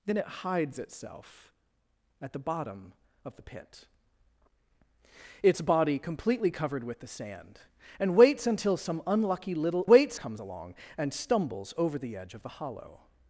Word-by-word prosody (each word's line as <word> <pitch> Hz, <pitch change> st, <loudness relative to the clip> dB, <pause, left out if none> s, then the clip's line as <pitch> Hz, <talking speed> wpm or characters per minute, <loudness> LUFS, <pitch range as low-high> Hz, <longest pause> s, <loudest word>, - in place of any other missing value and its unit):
Then 210 Hz, +1 st, -1 dB
it 200 Hz, -, -2 dB
hides 165 Hz, -8 st, -5 dB
itself -, -, -15 dB, 0.7 s
at 135 Hz, -, -12 dB
the 145 Hz, -, -8 dB
bottom 135 Hz, -, -8 dB, 0.3 s
of -, -, -14 dB
the -, -, -22 dB
pit, -, -, -19 dB, 1.6 s
its 185 Hz, -2 st, +5 dB
body 160 Hz, -4 st, +2 dB
completely 185 Hz, -, -1 dB
covered 150 Hz, -6 st, -5 dB
with 120 Hz, 0 st, -10 dB
the 125 Hz, -, -17 dB
sand, 100 Hz, -6 st, -14 dB, 0.4 s
and 190 Hz, -2 st, 0 dB
waits 245 Hz, +1 st, +8 dB
until 205 Hz, -4 st, 0 dB
some 165 Hz, -1 st, -6 dB
unlucky 190 Hz, -2 st, -1 dB
little 170 Hz, +3 st, -1 dB
waits 245 Hz, +1 st, +8 dB
comes 110 Hz, -, -10 dB
along 90 Hz, -3 st, -13 dB, 0.2 s
and 145 Hz, -3 st, -4 dB
stumbles 145 Hz, -, -3 dB
over 165 Hz, -4 st, -1 dB
the 120 Hz, -6 st, -10 dB
edge 95 Hz, -1 st, -14 dB
of -, -, -17 dB
the -, -, -12 dB
hollow. -, -, -13 dB
165 Hz, 155 wpm, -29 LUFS, 130-195 Hz, 1.6 s, waits